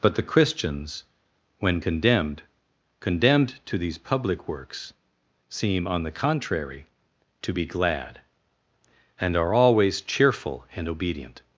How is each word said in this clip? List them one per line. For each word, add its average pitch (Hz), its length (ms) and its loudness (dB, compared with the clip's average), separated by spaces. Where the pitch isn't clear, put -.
But 104 140 4
the - 80 -2
Christians, 73 800 0
when 90 200 0
condemned 82 680 0
condemned 123 640 2
to - 120 -6
these 85 200 -4
public 127 520 -4
works, - 440 -12
seem, 95 380 -2
on 87 160 -2
the 78 80 -4
contrary, 78 760 -4
to - 120 -4
be 85 120 -2
glad, 82 540 -4
and 90 160 0
are 85 160 2
always 110 480 4
cheerful 113 640 0
and 82 140 -6
obedient. 78 540 -6